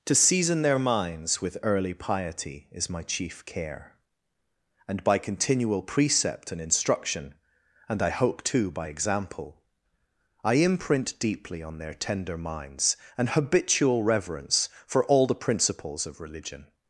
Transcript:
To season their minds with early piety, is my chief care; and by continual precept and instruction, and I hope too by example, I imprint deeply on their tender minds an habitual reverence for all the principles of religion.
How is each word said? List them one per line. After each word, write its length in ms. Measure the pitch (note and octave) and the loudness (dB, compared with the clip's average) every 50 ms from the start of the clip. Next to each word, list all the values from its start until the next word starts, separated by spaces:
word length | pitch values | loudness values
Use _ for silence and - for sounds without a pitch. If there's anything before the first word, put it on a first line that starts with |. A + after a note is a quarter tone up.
| _ | _
To 100 | - D3 | 2 4
season 480 | - - - F3+ F#3 F3 E3+ E3+ D#3+ D3+ | 6 6 6 4 4 2 2 2 2 4
their 160 | D3 C#3 C3 | 4 4 4
minds 600 | C3 B2+ A#2 G#2+ F#2 E2+ E2 D#2+ D#2+ E2 - - | 4 4 2 2 2 0 -4 -6 -4 -4 -2 -2
with 180 | F#2+ F#2 - - | -2 -4 -4 -2
early 320 | - A2 G2+ G2 F#2+ F#2 F2+ | 0 2 2 2 2 -2 -4
piety, 720 | - - - G2+ F#2+ F#2 E2+ D2+ - - D2 C#2 D2 - _ | -6 -2 -2 0 0 0 -4 -6 -6 -8 -10 -10 -12 -16 _
is 180 | - F2 - - | -8 -6 -6 -4
my 140 | F2+ E2+ E2 | -4 -8 -6
chief 420 | - - - F#2 E2+ - - - | -6 -4 -4 -4 -6 -8 -12 -16
care; 540 | - - F#2+ E2 D2+ C#2 C#2 - - _ _ _ _ _ _ _ _ _ _ _ _ _ _ _ _ _ _ _ | -10 -6 -6 -6 -6 -8 -10 -14 -20 _ _ _ _ _ _ _ _ _ _ _ _ _ _ _ _ _ _ _
and 160 | - G2 G2 - | -6 -6 0 2
by 160 | G#2+ G2+ G2 | 2 2 2
continual 640 | - A2 G2+ - - - C3+ B2+ A#2+ A2 G#2 F#2+ - | 0 -4 -4 -2 0 2 2 2 2 0 0 -2 -2
precept 680 | - - C#3+ D3 C#3+ - - - F#2 C2+ - - - | 0 2 2 4 4 4 2 2 0 -4 -4 -10 -10
and 80 | F#2+ E2+ | -8 -8
instruction, 760 | D#2+ D#2+ - - - - B2+ - - - - E2 C#2+ C#2 - _ _ _ _ _ _ _ _ _ _ | 0 0 0 2 4 2 0 0 0 -6 -6 -6 -8 -10 -14 _ _ _ _ _ _ _ _ _ _
and 140 | - A2+ G2 | -4 -2 0
I 80 | G2 F2 | 0 0
hope 340 | - - B2+ A#2 - - - | 2 2 2 2 2 -2 -4
too 280 | - - C3 G#2 F2+ | 0 2 2 2 0
by 160 | D2+ D#2 D#2+ | -2 -6 -6
example, 760 | D#2+ D2+ D#2 - G#2+ G2 G#2 G2 - - - D2 D2 - _ _ _ _ _ _ _ _ _ _ _ _ _ _ _ _ _ - | -6 -6 -4 -2 0 0 0 -2 -6 -10 -12 -12 -12 -14 _ _ _ _ _ _ _ _ _ _ _ _ _ _ _ _ _ 0
I 120 | G#2+ A#2+ | 2 4
imprint 600 | C#3 E3 F3+ F#3 F3 - - D3+ C3+ A#2+ - - _ | 4 4 4 2 0 0 0 0 0 0 -4 -6 _
deeply 440 | - A2 F#2+ - - - F#2 E2 | -2 -2 -2 -2 -6 -10 -10 -8
on 160 | D#2+ D#2 D#2+ D#2 | -8 -10 -10 -8
their 160 | D#2+ D#2 D#2 | -10 -10 -8
tender 420 | - - - G#2 G2 F2+ F2 E2+ | -8 -4 -4 -4 -4 -4 -6 -6
minds 640 | E2 E2 E2 D#2+ D#2 C#2 C#2 C#2 C2+ - - - - - - - | -6 -6 -6 -6 -8 -10 -12 -6 -2 -2 -2 -2 -4 -10 -14 -4
an 120 | - B2 A#2+ | -4 -2 0
habitual 760 | - D#3+ C#3+ - - F3+ - - - - D3+ C3+ B2 A#2 | 0 0 2 4 2 2 4 2 2 4 4 4 4 4
reverence 680 | G#2+ A2 A2+ G#2+ F#2 F2+ D#2+ C#2+ C#2 - - - - - - - - | 4 4 2 2 0 -4 -10 -10 -4 -2 0 0 0 -2 -8 -20 -16
for 200 | - - C3 - | 0 2 2 4
all 200 | - C#3+ C3+ C3 | 6 6 6 6
the 160 | B2 B2 - | 4 2 0
principles 640 | - - A#2 G2 - - G2 - - D#2 D2 D2 - | 0 0 2 2 0 0 -2 -4 -8 -10 -8 -6 -8
of 140 | D#2+ D2+ - | -8 -8 -12
religion. 460 | E2+ D2+ D#2 D#2+ D2+ - C#2+ C#2 C#2+ _ _ _ _ | -12 -12 -10 -10 -10 -10 -12 -12 -18 _ _ _ _